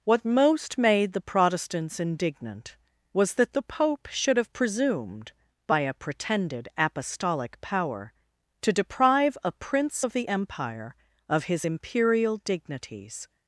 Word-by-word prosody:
What 230 +1 +3
most 275 +5 +3
made 205 -4 +4
the 195 - -3
Protestants 180 -3 0
indignant, 145 - -5 0.4
was 195 -1 +2
that 245 -1 +3
the 275 - 0
Pope 305 -1 -1
should 265 - +2
have 240 -3 +1
presumed, 205 - -2 0.4
by 155 -1 +4
a 135 -2 -2
pretended 150 - -4
apostolic 155 -2 -2
power, 145 - -4 0.5
to 215 - +2
deprive 260 +8 +4
a 180 - -1
prince 280 - -2
of 255 -3 -1
the 240 -3 -3
empire 135 - -5 0.3
of 155 0 +1
his 175 -3 -2
imperial 225 +6 +1
dignities. 135 - -7
185 Hz, 130 wpm, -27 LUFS, 150-235 Hz, 0.5 s, made